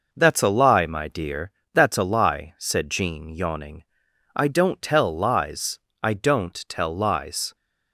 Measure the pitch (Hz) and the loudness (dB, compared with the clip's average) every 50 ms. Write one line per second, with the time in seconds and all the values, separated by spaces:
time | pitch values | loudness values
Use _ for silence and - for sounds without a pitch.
0 | _ _ _ - 160 160 156 - - 101 101 117 135 135 117 95 85 80 80 76 | _ _ _ 4 4 4 4 4 0 2 4 6 6 6 6 6 4 0 -4 -8
1 | 76 80 _ 87 78 73 71 73 85 95 _ _ _ _ _ 170 151 135 - 113 | -8 -8 _ -6 -6 -4 -4 -6 -8 -10 _ _ _ _ _ 4 4 4 4 -2
2 | 98 92 107 113 104 85 73 73 78 80 _ _ - - - 95 76 73 - - | 0 0 2 4 4 2 2 0 -10 -16 _ _ -8 -2 -2 -2 -2 -2 -4 -4
3 | 98 87 80 76 76 78 80 80 92 82 80 76 73 73 76 78 _ _ _ _ | -4 -4 -4 -8 -12 -12 -6 -4 -4 -4 -4 -6 -8 -12 -16 -18 _ _ _ _
4 | _ _ _ _ _ _ _ - 143 147 135 170 180 190 - _ - - 151 156 | _ _ _ _ _ _ _ -2 -2 0 2 2 0 0 -2 _ -6 0 2 2
5 | 127 90 78 82 98 117 127 98 73 73 73 69 - - - _ _ _ _ _ | 2 2 -2 -2 0 0 2 0 -2 -2 -8 -8 -8 -8 -8 _ _ _ _ _
6 | - 110 107 98 - 143 147 120 92 87 _ - - _ - - 87 80 82 92 | -4 -4 -2 0 0 0 2 2 -2 -6 _ -14 -14 _ -6 -4 -4 -4 -2 -2
7 | 107 104 90 76 71 73 - - - - _ _ _ _ _ _ _ _ | 0 0 0 -2 -4 -8 -8 -8 -8 -8 _ _ _ _ _ _ _ _